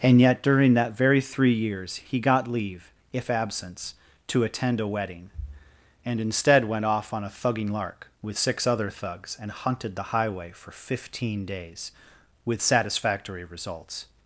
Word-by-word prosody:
And 125 Hz, -1 st, +9 dB
yet 125 Hz, 0 st, +7 dB
during 135 Hz, -2 st, +6 dB
that 120 Hz, -2 st, +2 dB
very 135 Hz, +1 st, +6 dB
three 135 Hz, -1 st, +3 dB
years 100 Hz, -5 st, -4 dB
he 130 Hz, -, -3 dB
got 130 Hz, -1 st, +3 dB
leave 100 Hz, -7 st, -5 dB, 0.2 s
if 125 Hz, -1 st, -5 dB
absence 100 Hz, -, -4 dB, 0.3 s
"to 125 Hz, -, +2 dB
attend 120 Hz, +1 st, -1 dB
a 110 Hz, -, -2 dB
wedding," 95 Hz, -3 st, -6 dB, 0.8 s
and 120 Hz, -1 st, -2 dB
instead 115 Hz, +4 st, +5 dB
went 110 Hz, 0 st, -2 dB
off 110 Hz, 0 st, -1 dB
on 110 Hz, -2 st, -4 dB
a 100 Hz, -, -9 dB
Thugging 110 Hz, -4 st, -2 dB
lark 105 Hz, -3 st, -6 dB, 0.2 s
with 105 Hz, -1 st, -5 dB
six 130 Hz, -, +1 dB
other 110 Hz, -5 st, +1 dB
Thugs -, -, -9 dB
and 105 Hz, 0 st, -9 dB
hunted 120 Hz, -5 st, -5 dB
the 95 Hz, +2 st, -8 dB
highway 100 Hz, -7 st, -1 dB
for -, -, -19 dB
fifteen 105 Hz, -5 st, -6 dB
days! 90 Hz, -3 st, -9 dB, 0.5 s
with 115 Hz, -4 st, -2 dB
satisfactory 100 Hz, -6 st, +1 dB
results. 85 Hz, -2 st, -10 dB
110 Hz, 160 wpm, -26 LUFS, 100-125 Hz, 0.8 s, And